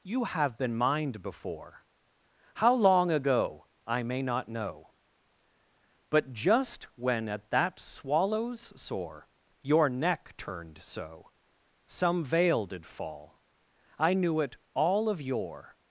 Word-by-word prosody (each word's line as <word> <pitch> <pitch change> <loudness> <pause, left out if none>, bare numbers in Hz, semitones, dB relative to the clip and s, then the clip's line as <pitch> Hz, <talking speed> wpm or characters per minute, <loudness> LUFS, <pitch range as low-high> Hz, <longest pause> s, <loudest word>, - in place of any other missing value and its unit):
You 240 +7 -1
have 145 - 0
been 125 -3 -1
mined 130 -1 0
before, 95 +1 -10 0.7
How 235 +4 +6
long 190 -7 +6
ago 135 -5 +1 0.2
I 120 +2 0
may 125 +3 -3
not 125 -2 -2
know: 115 -3 -7 1.2
But 155 -4 +2
just 215 - +2
when 120 -3 0
at 105 +1 -7
that 175 +2 +2
swallow's 215 - -1
soar - - -7 0.3
Your 150 +2 +5
neck 155 +8 -1
turned 85 -3 -10
so, 80 +1 -12 0.6
Some 175 -1 0
veil 165 - +3
did 90 -3 -11
fall, - - -11 0.6
I 165 +4 +4
knew 170 -4 +2
it 140 -5 -2 0.2
all 195 +8 +2
of 205 -7 -1
yore. 130 -3 -6
145 Hz, 125 wpm, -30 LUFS, 120-180 Hz, 1.2 s, How